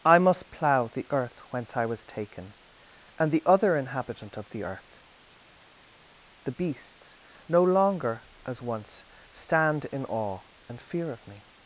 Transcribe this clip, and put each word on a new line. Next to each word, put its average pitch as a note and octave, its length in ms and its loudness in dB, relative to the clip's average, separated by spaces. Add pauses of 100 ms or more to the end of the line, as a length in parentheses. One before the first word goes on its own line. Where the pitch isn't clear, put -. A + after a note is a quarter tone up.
I E3 140 10
must F#3 320 4
plough C3+ 380 2
the - 240 -6
earth B2+ 300 -2 (100)
whence B2 260 -6
I A#2+ 80 0
was A2+ 200 -6
taken, G#2 500 -10 (640)
and D#3 120 2
the D#3 140 2
other F#3+ 300 6
inhabitant B2+ 600 -6
of G#2 140 -10
the G#2+ 140 -6
earth, - 380 -12 (1400)
the C#3+ 80 -6
beasts, - 680 -8 (320)
no F3 140 6
longer, F3+ 600 2 (220)
as B2+ 160 -8
once, A2+ 420 -6 (300)
stand D#3 520 0
in C3+ 200 -6
awe G#2 360 -4 (280)
and A#2+ 100 -12
fear E3+ 320 -6
of - 160 -12
me. G2+ 200 -20 (200)